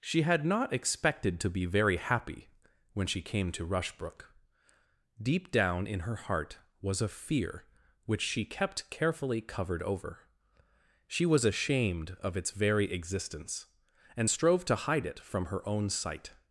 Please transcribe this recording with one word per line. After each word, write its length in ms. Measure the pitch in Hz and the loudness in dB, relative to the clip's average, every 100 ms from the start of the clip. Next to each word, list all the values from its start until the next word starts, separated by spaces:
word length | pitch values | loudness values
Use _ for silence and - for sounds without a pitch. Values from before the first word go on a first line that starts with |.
She 200 | - 165 | 0 0
had 200 | 156 170 | 4 2
not 300 | 151 208 262 | 2 0 0
expected 640 | 127 - - 160 - 101 87 | -2 -2 0 0 0 -2 0
to 100 | 101 | -2
be 180 | 92 90 | 0 2
very 300 | 101 107 87 | 4 4 2
happy 500 | - 120 - - - _ _ _ _ | 0 0 -2 -12 -16 _ _ _ _
when 120 | 104 | -4
she 160 | 92 92 | -2 -4
came 300 | - 107 90 | -2 -2 -2
to 160 | - 82 | -4 -2
Rushbrook. 580 | 92 - - - - - - _ _ _ _ _ _ _ - | -2 -4 -8 -12 -12 -20 -20 _ _ _ _ _ _ _ -6
Deep 300 | 110 175 - | 0 0 2
down 380 | 117 92 87 101 | 4 4 2 -2
in 120 | 101 | -4
her 140 | 87 | -4
heart 440 | 113 - 87 73 - _ _ | -8 -2 -2 -2 -12 _ _
was 200 | 98 95 | -2 0
a 80 | 107 | -2
fear 560 | - - 151 90 - - _ _ _ | -4 -2 0 0 -6 -16 _ _ _
which 160 | - 110 | -2 0
she 240 | - - | 0 -2
kept 440 | 104 - 196 - - | -4 -4 -4 -4 -12
carefully 520 | - 160 160 135 113 | -2 0 0 -2 -2
covered 420 | - - 92 85 | -4 -6 -4 -2
over; 380 | 85 95 - 82 _ _ _ _ _ _ _ _ _ | -2 -2 -4 -12 _ _ _ _ _ _ _ _ _
she 180 | - 170 | 0 6
was 180 | 151 | 6
ashamed 640 | 117 - - 135 110 85 80 92 | 6 2 0 2 2 0 -6 -4
of 160 | 98 90 | -4 -4
its 160 | - | -6
very 400 | 98 104 107 98 | 0 4 4 2
existence, 760 | 90 85 95 - 76 - - - _ _ _ - | -2 -4 -4 -4 -10 -10 -10 -12 _ _ _ -14
and 160 | - 110 | -2 0
strove 360 | - 165 180 | 4 4 4
to 100 | 180 | 2
hide 320 | 113 - - - | 0 2 0 -2
it 120 | - | -10
from 280 | - 98 87 | -6 -4 -2
her 200 | - 101 | -4 -2
own 220 | 104 104 | -2 0
sight. 440 | - 82 76 - - _ | -2 -6 -8 -14 -20 _